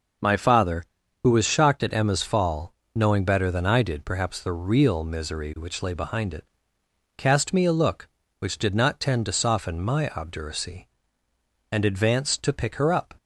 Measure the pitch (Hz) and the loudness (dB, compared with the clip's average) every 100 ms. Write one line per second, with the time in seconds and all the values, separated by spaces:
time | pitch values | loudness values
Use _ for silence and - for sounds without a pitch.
0 | _ _ 104 101 - 120 90 85 - _ | _ _ 0 2 4 4 4 -2 -8 _
1 | _ _ 127 117 - - 151 139 110 110 | _ _ 4 4 2 4 2 2 -2 0
2 | 107 92 - 110 87 76 82 _ _ 110 | 0 0 0 0 0 -2 -8 _ _ 0
3 | 107 104 95 98 92 90 90 120 98 76 | 2 2 2 0 0 0 2 2 0 -4
4 | - 92 92 - - 87 90 120 143 82 | -6 -4 -4 -6 -6 -6 0 4 4 2
5 | 80 82 78 80 76 78 82 - 92 85 | -4 -6 -6 -6 -8 -8 -10 -6 -6 -6
6 | 82 113 104 87 _ _ _ _ _ _ | -4 -4 -4 -6 _ _ _ _ _ _
7 | _ - 135 143 - 190 180 160 139 - | _ -2 2 2 2 2 2 2 0 -2
8 | - _ _ _ 95 - 107 101 131 - | -18 _ _ _ -8 -2 0 2 0 0
9 | - 123 101 - 117 110 - 82 98 147 | -2 0 0 0 0 0 -2 -4 -2 -2
10 | 151 - 80 82 76 - - 92 _ _ | -2 -6 -8 -10 -8 -8 -10 -12 _ _
11 | _ _ _ _ _ _ _ 110 104 98 | _ _ _ _ _ _ _ 0 0 2
12 | 110 123 139 - - 143 113 - 147 175 | 2 2 -2 -4 -4 -2 -6 -2 0 0
13 | - - | -4 -20